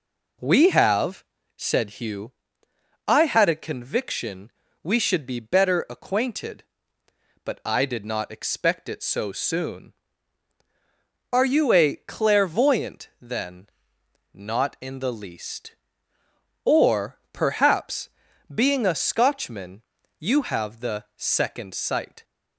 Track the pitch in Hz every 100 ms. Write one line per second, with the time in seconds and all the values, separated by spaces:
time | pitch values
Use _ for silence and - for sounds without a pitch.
0 | _ _ _ _ 127 214 349 170 113 101
1 | 143 190 _ _ _ _ - 135 107 -
2 | 113 101 113 _ _ _ _ _ _ _
3 | - 254 311 226 196 156 - 131 123 202
4 | 262 - 113 95 101 _ _ _ 156 226
5 | - 170 127 123 110 185 185 180 - 123
6 | - 202 254 - 101 - _ _ _ _
7 | _ _ _ _ - - 110 113 135 120
8 | 104 110 107 110 - - 165 180 - 107
9 | - 127 107 95 - 165 147 92 - _
10 | _ _ _ _ _ _ _ _ _ _
11 | _ _ _ 247 262 285 285 190 151 -
12 | - - 220 208 190 160 285 220 113 -
13 | - _ 120 117 90 90 98 _ _ _
14 | _ _ _ 101 101 117 139 - 135 135
15 | 131 113 98 87 - - - _ _ _
16 | _ _ _ _ _ _ - 311 160 107
17 | 104 _ _ - 143 - 285 139 - -
18 | - _ _ _ _ 143 269 277 208 160
19 | - - 254 285 - 110 90 101 _ _
20 | _ _ 170 285 - 123 107 113 120 107
21 | _ _ - - 123 - 98 - - 127
22 | 92 - _ _ _